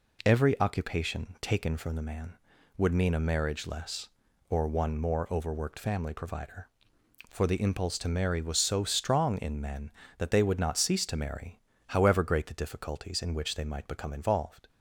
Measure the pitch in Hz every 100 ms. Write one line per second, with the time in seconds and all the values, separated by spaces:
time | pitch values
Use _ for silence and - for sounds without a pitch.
0 | _ _ 104 120 139 - 101 - - 85
1 | 80 85 80 90 - 107 82 80 82 80
2 | 78 78 82 - _ _ _ - 95 87
3 | 92 80 80 80 76 73 80 73 76 -
4 | - _ _ _ _ 82 78 78 78 78
5 | 82 80 85 87 80 78 76 - 107 101
6 | 80 73 85 76 - 95 - _ _ _
7 | _ _ - - 95 92 101 95 90 -
8 | 87 90 92 85 80 80 - 101 101 -
9 | - 135 160 98 78 73 71 69 73 -
10 | - - 85 104 101 92 82 - - 185
11 | - 78 71 67 82 - _ _ - 95
12 | 98 95 85 80 - 80 76 - - 73
13 | - 90 85 78 73 - 73 71 - -
14 | 78 71 92 101 - - _ _